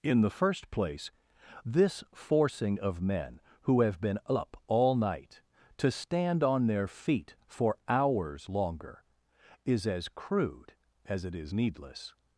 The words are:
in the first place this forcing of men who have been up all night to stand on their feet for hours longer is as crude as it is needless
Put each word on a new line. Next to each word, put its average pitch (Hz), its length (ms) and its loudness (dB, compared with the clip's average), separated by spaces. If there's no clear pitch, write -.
in 123 180 4
the 104 80 6
first - 440 -2
place 80 400 -4
this 160 400 2
forcing 123 680 0
of 98 200 -2
men 90 400 -2
who 131 180 4
have 104 200 2
been 101 260 0
up 123 300 -4
all 123 280 4
night 95 480 -2
to 139 120 2
stand 175 540 0
on 131 220 4
their 101 200 2
feet - 480 -4
for - 320 0
hours 120 600 0
longer 92 560 -4
is 113 220 0
as 90 220 -2
crude - 680 -4
as 92 180 -4
it 90 100 -6
is 80 200 -8
needless - 600 -4